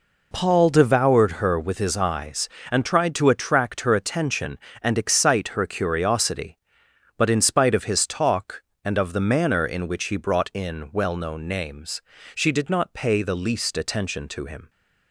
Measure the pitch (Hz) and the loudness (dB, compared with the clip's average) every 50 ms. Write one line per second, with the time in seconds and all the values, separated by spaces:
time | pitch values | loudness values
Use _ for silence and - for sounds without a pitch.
0 | _ _ _ _ _ _ - - 180 180 180 175 170 165 139 156 143 113 131 123 | _ _ _ _ _ _ -8 -2 0 4 6 6 6 6 6 6 6 6 6 4
1 | 131 135 131 120 110 95 85 - 107 95 87 82 80 92 95 - 107 90 87 101 | 6 6 6 6 6 4 2 -2 0 0 0 0 -2 -4 -4 -2 -2 -2 0 0
2 | 95 87 80 76 73 76 76 - - - - - - - 123 131 127 - - 170 | 0 0 0 -4 -8 -8 -8 -8 -8 -8 -10 -20 -8 -2 -2 -2 0 2 2 2
3 | 170 175 147 - 147 139 123 - - - 151 135 123 117 - - - 123 110 101 | 2 2 -2 2 4 4 4 2 0 0 2 0 0 0 -6 -4 0 2 2 2
4 | _ - - 170 160 139 - - - 73 71 - - - - - - 120 113 117 | _ -4 -4 -2 -2 -2 -2 -4 -6 -8 -8 -12 -16 -20 -18 -4 -2 0 0 0
5 | - - - - - 156 135 107 90 - - 107 95 - - - 98 85 82 80 | 0 0 0 2 4 4 2 2 0 -4 -2 -2 -4 -2 -2 -4 -2 -2 0 0
6 | 87 101 117 113 - - 85 - - - - _ _ _ _ _ _ _ _ _ | 2 0 2 0 0 -2 -2 -6 -8 -12 -14 _ _ _ _ _ _ _ _ _
7 | _ _ _ - 113 110 113 110 - - _ 143 131 127 107 101 - - 101 - | _ _ _ 0 2 2 4 2 2 2 _ 4 4 4 2 2 0 -2 -2 -2
8 | - - - - 160 135 101 92 - - - - _ _ _ _ _ 101 101 101 | -2 -4 -2 -2 0 0 0 0 -4 -10 -20 -20 _ _ _ _ _ -2 0 0
9 | 95 87 85 98 98 104 123 151 175 156 104 87 82 58 65 90 90 80 87 87 | -2 0 -2 -2 0 2 2 2 2 0 0 0 0 -2 -4 -6 -4 -6 -6 -6
10 | - - 104 95 - 98 92 90 90 - - 98 95 87 82 78 76 73 85 104 | -4 -6 -6 -6 -2 0 0 0 0 -2 -4 -6 -6 -6 -8 -10 -12 -6 -4 -2
11 | 101 90 87 87 85 80 78 80 80 85 95 95 85 73 71 73 80 - - - | -2 -2 -2 -4 -6 -6 -8 -8 -6 -6 -6 -6 -6 -8 -10 -14 -12 -12 -12 -12
12 | _ _ - - - - - - - 160 135 143 139 - 185 180 - - _ - | _ _ -20 -20 -20 -16 -8 -2 -2 0 0 0 -2 -2 -2 -4 -4 -6 _ -4
13 | - 120 107 104 101 95 92 87 90 110 120 - - - - 80 78 - - 113 | 0 0 0 0 0 -2 -4 -2 -2 -4 -4 -2 -4 -6 -4 -4 -6 -4 -4 -4
14 | 98 - - - 71 69 - - 69 69 76 67 - _ _ _ _ _ _ _ | -4 -4 -6 -8 -10 -10 -10 -10 -10 -10 -12 -14 -16 _ _ _ _ _ _ _
15 | _ _ | _ _